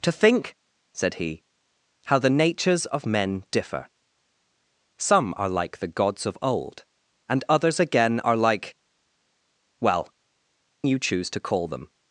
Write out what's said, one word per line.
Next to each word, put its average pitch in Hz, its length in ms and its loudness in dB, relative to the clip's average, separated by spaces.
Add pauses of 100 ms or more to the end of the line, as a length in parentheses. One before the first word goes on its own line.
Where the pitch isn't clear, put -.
"To 175 100 0
think," 220 440 2 (360)
said - 240 -4
he, 82 280 -6 (600)
"how 139 120 2
the 131 120 4
natures 165 580 2
of - 180 -6
men 98 460 -2
differ. 76 380 -4 (1080)
Some 147 400 2
are 98 120 -4
like 87 280 -4
the 95 100 -6
gods 101 380 -2
of 101 160 -4
old, 113 440 -4 (440)
and 127 180 0
others 156 320 2
again 117 440 2
are 117 120 2
like 110 400 0 (1040)
well, 92 280 0 (800)
you 131 120 2
choose 90 320 -2
to 104 100 -6
call 87 280 -2
them. 67 220 -10 (220)